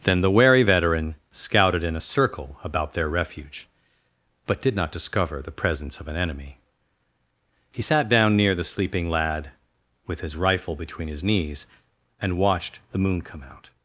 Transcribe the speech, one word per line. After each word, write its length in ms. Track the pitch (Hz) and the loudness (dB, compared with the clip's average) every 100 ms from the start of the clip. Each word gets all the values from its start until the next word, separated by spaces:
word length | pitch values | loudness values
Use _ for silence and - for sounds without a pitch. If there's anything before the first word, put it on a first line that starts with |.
Then 180 | - 90 | 2 2
the 100 | 95 | 4
wary 320 | 101 131 127 | 6 8 6
veteran 540 | 104 92 85 82 80 80 _ | 6 4 4 0 -2 -8 _
scouted 520 | - - 107 95 87 | -12 0 4 4 2
in 120 | 82 | -2
a 60 | 82 | -4
circle 600 | - - 131 - 67 71 | -2 0 0 -2 -14 -12
about 300 | - 78 76 | -6 -4 -4
their 160 | 87 78 | -4 -2
refuge, 580 | 85 87 - 71 - - _ _ _ _ _ _ _ | -2 -4 -8 -14 -18 -20 _ _ _ _ _ _ _
but 160 | - - | -4 -2
did 140 | 135 | 0
not 160 | 101 82 | 0 -4
discover 500 | 87 - 104 82 73 | -4 -4 -2 -2 -4
the 100 | 67 | -10
presence 480 | - 90 73 69 - | -2 -2 -2 -6 -10
of 80 | 78 | -8
an 80 | |
enemy. 440 | 80 87 69 71 - _ _ _ _ _ _ _ _ _ _ _ | -4 -4 -6 -12 -18 _ _ _ _ _ _ _ _ _ _ _
He 120 | - | -8
sat 280 | - 151 117 | 0 0 4
down 260 | 117 110 104 | 4 6 6
near 200 | 101 87 | 4 2
the 80 | |
sleeping 460 | 90 - 92 92 85 | -2 -4 -2 -2 -2
lad, 420 | 82 80 78 73 _ _ _ _ _ - | 0 0 -4 -8 _ _ _ _ _ -10
with 160 | 87 | -8
his 140 | 85 78 | -8 0
rifle 400 | 92 92 - 78 | 2 2 -2 -8
between 320 | 82 - 80 | -10 -8 -8
his 160 | 76 | -4
knees, 420 | 92 104 76 73 - _ _ _ _ _ | 0 0 -2 -8 -14 _ _ _ _ _
and 160 | 98 87 | -4 0
watched 420 | 98 92 - - _ | 2 0 -4 -16 _
the 60 | 95 | -2
moon 240 | 95 90 | -2 -2
come 220 | - 78 | -6 -16
out. 260 | 69 - - _ | -16 -20 -20 _